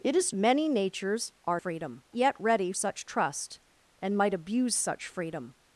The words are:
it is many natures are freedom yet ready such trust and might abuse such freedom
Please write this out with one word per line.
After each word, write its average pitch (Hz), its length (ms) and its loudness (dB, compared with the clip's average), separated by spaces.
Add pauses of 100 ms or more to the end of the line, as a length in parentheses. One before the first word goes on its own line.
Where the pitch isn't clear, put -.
it 277 120 2
is 359 180 2
many 262 360 4
natures 202 640 -2 (100)
are 175 160 0
freedom 165 560 -6
yet 247 260 2
ready 196 360 2
such - 320 -4
trust - 560 -4 (400)
and 202 160 0
might 202 160 4
abuse 208 420 0
such - 320 -2
freedom 160 500 -8 (180)